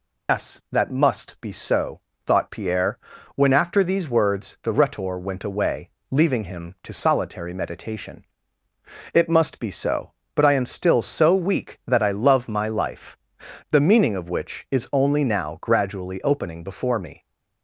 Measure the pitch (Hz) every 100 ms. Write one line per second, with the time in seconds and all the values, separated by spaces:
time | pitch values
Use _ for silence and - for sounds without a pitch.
0 | _ _ - 113 - - _ 120 104 127
1 | 147 - - - 107 - - 107 71 67
2 | _ _ - 101 - - 95 90 92 -
3 | - - - - 139 135 175 202 180 190
4 | 156 117 101 98 - - 117 107 139 -
5 | 95 92 90 95 104 98 92 71 85 _
6 | _ 139 160 123 92 90 85 - - 104
7 | 156 139 90 - 87 92 87 85 - 110
8 | - 76 _ _ _ _ _ _ _ -
9 | - 170 165 165 156 - 107 - 85 57
10 | - _ _ - 147 139 123 - - 127
11 | - - 160 190 175 170 - - - 120
12 | 104 101 127 135 117 107 107 107 71 62
13 | - - _ _ - - _ 147 147 226
14 | 139 98 87 87 78 - - 131 - 139
15 | 143 147 135 101 76 82 - 113 101 98
16 | 90 95 135 143 87 82 85 - 127 117
17 | 82 76 _ _ _ _